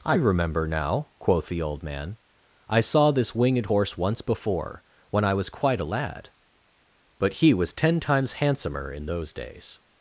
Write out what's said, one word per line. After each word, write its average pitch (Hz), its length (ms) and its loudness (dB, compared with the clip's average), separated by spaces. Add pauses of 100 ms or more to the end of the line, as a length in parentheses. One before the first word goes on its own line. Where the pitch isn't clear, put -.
"I 156 120 0
remember 85 520 2
now," 80 420 -2 (100)
quoth 90 280 2
the 85 140 -4
old 73 220 -6
man, 73 340 -8 (500)
"I 113 140 4
saw 151 300 4
this 131 240 0
winged 123 320 2
horse 101 320 0
once 95 240 -2
before, 98 640 -4 (260)
when 104 140 2
I 98 100 2
was 98 160 -2
quite 131 300 0
a 82 60 -2
lad. 101 440 -6 (880)
But 98 160 0
he 160 200 6
was 90 200 0
ten 165 260 2
times 135 340 0
handsomer 76 580 -2
in 73 160 -8
those 82 260 -4
days." - 460 -12 (220)